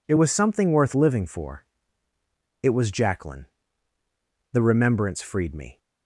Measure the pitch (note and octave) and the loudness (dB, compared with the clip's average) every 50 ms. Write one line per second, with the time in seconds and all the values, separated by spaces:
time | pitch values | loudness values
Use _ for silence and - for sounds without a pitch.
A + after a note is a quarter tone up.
0 | _ - D3+ D#3 D#3+ D3 - - G#3 A3 G#3 - G3+ F3 D#3 D3+ C#3+ B2+ - C3+ | _ 0 2 2 2 2 2 0 0 0 2 0 0 2 4 2 2 2 2 2
1 | D3+ D#3 B2+ A2 F#2 E2 - F2 D#2 C2+ C#2 - _ _ _ _ _ _ _ _ | 2 2 2 0 -4 -6 -8 -10 -10 -10 -12 -16 _ _ _ _ _ _ _ _
2 | _ _ _ _ _ _ _ _ _ _ _ _ - C3 A2+ B2+ A#2+ G#2 F#2+ - | _ _ _ _ _ _ _ _ _ _ _ _ -2 0 0 0 -2 -2 -2 0
3 | A#2 G2+ F2+ - - D#2 C2+ C#2 C2+ _ _ _ _ _ _ _ _ _ _ _ | 0 0 -2 -4 -8 -16 -16 -16 -18 _ _ _ _ _ _ _ _ _ _ _
4 | _ _ _ _ _ _ _ _ _ _ - B2 A2+ A2+ A2+ A#2 B2 B2 A#2+ G2+ | _ _ _ _ _ _ _ _ _ _ 0 2 2 4 4 4 4 2 2 2
5 | G#2+ G2 E2+ - - - - G2 F2+ D#2 C#2 D2+ C2 B1 - _ _ _ _ _ | 0 -4 -4 -8 -12 -6 -4 -4 -4 -4 -6 -10 -14 -14 -18 _ _ _ _ _
6 | _ | _